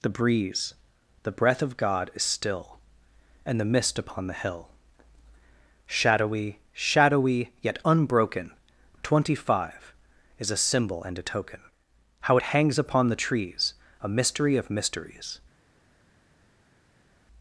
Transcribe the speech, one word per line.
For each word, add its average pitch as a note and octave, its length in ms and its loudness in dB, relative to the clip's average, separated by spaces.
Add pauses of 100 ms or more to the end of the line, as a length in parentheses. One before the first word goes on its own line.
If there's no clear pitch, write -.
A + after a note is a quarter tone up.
The B2+ 80 0
breeze, A2 640 0 (480)
the G#2+ 100 -6
breath A#2+ 300 2
of C3 160 -4
God, F#2+ 380 -2
is - 80 -4
still, - 560 -6 (680)
And A#2 140 -2
the G#2+ 60 0
mist A#2 340 0
upon F#2+ 260 -8
the F#2 80 -6
hill F2 360 -8 (1160)
Shadowy, G#2+ 760 0 (140)
shadowy, C3+ 880 2
yet - 240 -2
unbroken, A#2+ 680 2 (500)
twenty D3 540 2
five - 360 -8 (460)
Is G#2+ 140 -4
a G2 40 -2
symbol G2+ 460 0
and F#2 160 -8
a F2+ 40 -10
token. - 380 -6 (600)
How B2+ 160 4
it - 180 2
hangs D3 260 2
upon B2+ 300 2
the A2+ 80 0
trees, - 560 -4 (300)
A G#2 60 -6
mystery B2+ 500 2
of - 100 -4
mysteries! - 720 -6 (2000)